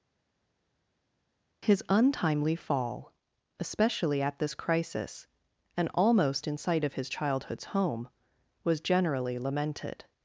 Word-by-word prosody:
His 205 -3 +5
untimely 165 - +3
fall, 130 -9 -3 0.4
especially 170 -10 +1
at 140 0 -1
this 150 -1 -2
crisis 165 +1 -3 0.5
and 170 -2 +2
almost 175 -8 +4
in 150 -1 -3
sight 160 0 0
of 145 - -1
his 130 0 -4
childhood's 140 +6 -3
home, 125 -11 0 0.6
was 165 -3 +2
generally 150 -9 +1
lamented. 145 +4 -4
150 Hz, 105 wpm, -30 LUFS, 140-175 Hz, 0.6 s, His